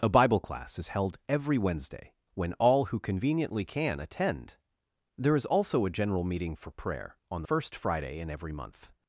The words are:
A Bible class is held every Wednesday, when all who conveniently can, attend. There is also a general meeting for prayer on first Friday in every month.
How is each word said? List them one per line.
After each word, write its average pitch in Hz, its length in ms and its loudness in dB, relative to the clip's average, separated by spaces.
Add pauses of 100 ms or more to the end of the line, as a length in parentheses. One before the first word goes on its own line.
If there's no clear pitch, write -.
A 110 60 4
Bible 120 300 8
class - 400 -8
is 85 80 -6
held 98 320 -2 (100)
every 143 300 2
Wednesday, 85 540 -2 (200)
when 87 200 -2
all 131 320 4
who 113 140 -4
conveniently 110 640 -2
can, 131 360 -4
attend. 92 580 -4 (580)
There 151 200 4
is 139 100 2
also 170 400 2
a 92 60 0
general 98 320 0
meeting 87 320 -2
for - 160 -14
prayer 65 480 -8 (100)
on 85 140 -6
first - 320 -2
Friday 76 460 -4
in 82 100 -6
every 78 220 -8
month. 64 400 -12 (160)